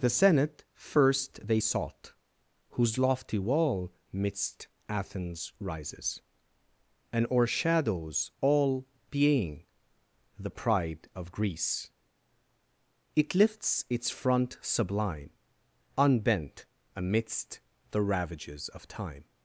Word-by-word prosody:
The 125 - +4
Senate 150 0 +5
first 135 -4 +2
they 110 -1 +4
sought, 110 0 -1 0.6
whose 120 0 +1
lofty 130 -4 +1
wall 110 - +1 0.2
Midst 100 +1 -3 0.2
Athens 90 -5 -5
rises, 80 -7 -5 0.9
and 115 0 +2
o'ershadows 115 - +2
all; 135 -2 +3 0.2
being 140 - +2 0.7
The - - -6
pride 85 -8 -1
of 90 -1 -9
Greece, 100 -6 -1 1.3
it 150 +3 +3
lifts 215 +2 +3
its 120 -1 0
front 125 -1 +1
sublime, 100 -8 -1 0.7
Unbent 115 - +3 0.3
amidst 105 +4 -2 0.3
the 105 - +2
ravages 85 -7 -3
of - - -16
time. 70 +1 -9
110 Hz, 95 wpm, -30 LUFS, 90-135 Hz, 1.3 s, Senate